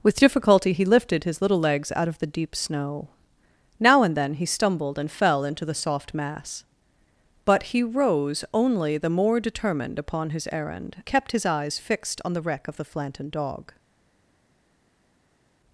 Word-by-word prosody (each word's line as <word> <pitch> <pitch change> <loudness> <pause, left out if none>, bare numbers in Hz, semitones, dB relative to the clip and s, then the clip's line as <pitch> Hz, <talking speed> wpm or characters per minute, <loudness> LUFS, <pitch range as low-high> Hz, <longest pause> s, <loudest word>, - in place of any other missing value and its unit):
With 210 -1 +4
difficulty 205 -9 +6
he 195 +2 +1
lifted 200 -7 +4
his 165 -1 -4
little 195 -1 +3
legs 150 -2 0
out 170 - 0
of 165 -2 -5
the - - -2
deep 160 +1 -6
snow; 145 0 -4 0.7
now 260 +4 +9
and 170 -10 +2
then 145 0 -1
he 175 +3 -4
stumbled 160 -9 0
and 145 +1 -5
fell 140 -1 +2
into 150 +4 -6
the 160 -1 -5
soft 145 -1 -4
mass. 150 0 -7 0.8
But 200 -1 +5
he 245 -1 +1
rose 225 - 0
only 215 -10 +1
the 165 +2 -2
more 210 +7 +2
determined 210 -11 -4
upon 160 +1 -5
his 160 -1 -5
errand, 160 +4 -8
kept 270 -3 0
his 225 -3 -1
eyes 150 -4 -1
fixed 220 -4 -4
on 180 - -4
the 170 - -3
wreck 155 -3 -5
of 155 - -10
the 155 - -7
Flanton 140 -1 -9
Dog. 150 -4 -7
160 Hz, 170 wpm, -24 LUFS, 150-205 Hz, 0.8 s, now